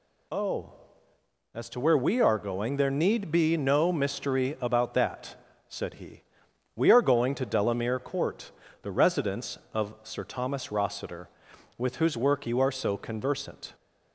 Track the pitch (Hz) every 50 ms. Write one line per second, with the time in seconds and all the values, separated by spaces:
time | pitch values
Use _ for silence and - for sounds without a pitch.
0 | _ _ _ _ _ _ - 190 208 202 160 107 90 87 - - - - _ _
1 | _ _ _ _ _ _ _ _ _ _ _ 120 120 - - 127 123 160 165 135
2 | 123 160 226 254 226 131 107 104 - 101 95 95 104 123 143 135 139 139 135 143
3 | 160 190 226 233 185 160 147 170 160 160 165 160 139 135 143 147 160 180 180 156
4 | 139 143 - - - 139 131 131 131 131 147 - 127 117 120 120 123 120 - 127
5 | 120 90 85 - - - - - - _ _ _ _ _ - - 107 90 - -
6 | 90 85 - - _ _ _ _ _ _ _ _ _ _ _ 107 127 170 220 247
7 | 190 139 123 117 123 131 139 - 135 107 107 107 104 117 120 120 117 120 127 127
8 | - - - 180 160 110 - - - - - - - - - _ - 101 92 107
9 | 151 180 175 156 113 101 95 113 - - - - - _ - 110 107 104 110 -
10 | - - - - 95 - - 127 127 131 143 131 - - 104 104 101 98 - -
11 | - 98 90 85 87 - _ _ _ - - - - _ _ - 123 127 - -
12 | 160 165 151 117 120 139 143 139 - 120 117 123 131 139 135 - - 107 101 101
13 | - - 110 110 101 139 143 - - - 82 - - - - _ _ _ _ _
14 | _ _